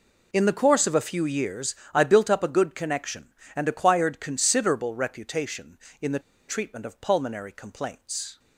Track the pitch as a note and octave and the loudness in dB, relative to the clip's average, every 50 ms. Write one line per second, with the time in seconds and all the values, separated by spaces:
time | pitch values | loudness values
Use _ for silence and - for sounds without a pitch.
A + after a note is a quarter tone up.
0 | _ _ _ _ _ _ - G3 G3+ G#3 G3+ - B3 C#4 D4 C#4 - F#3 D#3 D#3 | _ _ _ _ _ _ 0 2 2 2 2 4 4 6 6 6 4 2 2 0
1 | - - - F3 D#3+ D3 C#3 C#3 C3 G2 F2+ A#2 C3+ - - - - - - D3+ | 0 0 -4 -4 -2 -2 0 -2 -2 -2 -4 -6 -8 -8 -8 -10 -20 -2 2 2
2 | D3+ C3+ F#3 A3 G#3+ - G3+ G3 F#3 D#3 C#3 F3+ F#3+ D#3+ _ - E3+ D#3 D3 C#3 | 4 6 6 6 6 4 0 0 0 0 2 2 2 2 _ -8 -6 -4 -4 -6
3 | - - - G#2+ - _ _ _ - - - D3 D3+ D#3 D3 - - F#3 F#3 F3 | -6 -10 -12 -12 -16 _ _ _ -20 -10 -8 -4 -4 -4 -4 2 4 4 4 4
4 | E3 D#3+ C#3+ _ - D3 C#3 B2+ - - - B3+ A3+ G3+ C#3+ A2+ B2 A#2+ A2+ A#2 | 2 -2 -2 _ -10 -8 -4 0 0 2 2 2 2 2 0 0 -2 -6 -4 -4
5 | C3 B2 - B2 G#2+ - - D#3+ D3 - - - D2 D2+ F2 _ - - - _ | -6 -6 -6 -12 -14 -6 -6 -6 -6 -6 -10 -12 -14 -18 -20 _ -20 -20 -14 _
6 | - C#3+ C#3 C#3 _ _ _ _ _ - - A3 G#3 - - A#2 G#2+ A2+ - _ | -4 -4 -4 -4 _ _ _ _ _ -8 -6 -6 -6 -6 -10 -12 -12 -12 -14 _
7 | - - G3 E3+ C#3 A#2+ A2+ G#2 G2+ G2+ _ - - G#2 - - C#3+ A#2 E2+ _ | 0 0 0 0 0 -4 -8 -8 -10 -12 _ -16 -20 -18 -10 -10 -10 -10 -10 _
8 | _ - - - - - - _ _ _ _ | _ -10 -10 -10 -10 -10 -16 _ _ _ _